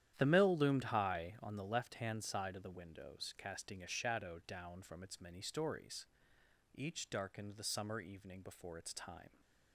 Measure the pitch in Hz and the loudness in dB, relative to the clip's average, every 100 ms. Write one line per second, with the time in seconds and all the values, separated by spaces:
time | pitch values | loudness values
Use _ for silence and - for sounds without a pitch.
0 | _ - 135 180 202 170 143 135 - 113 | _ 4 8 10 10 8 6 6 4 4
1 | 98 87 85 104 107 104 98 117 120 - | 4 0 -4 -8 -6 -6 0 0 0 -4
2 | 117 110 - 104 95 95 92 90 87 78 | -2 -2 -2 -2 -2 -6 -8 -8 -10 -10
3 | 71 71 - - 101 92 - 95 90 - | -12 -8 -10 -6 -8 -8 -8 -10 -4 -2
4 | 120 113 95 85 - 95 87 87 - 82 | 0 0 -2 -8 -8 -8 -8 -10 -10 -12
5 | 95 - 90 90 - 151 156 107 - - | -10 -12 -12 -8 -6 -2 -2 -4 -8 -12
6 | - _ _ - _ _ _ - 143 - | -12 _ _ -20 _ _ _ -6 -6 -4
7 | - 107 98 - 101 104 101 - 104 110 | -4 -2 -4 -6 -10 -6 -4 -2 -2 -4
8 | 87 98 95 92 92 - 90 82 - - | -6 -12 -12 -10 -12 -10 -10 -8 -10 -10
9 | - 85 - - _ _ _ | -10 -12 -14 -20 _ _ _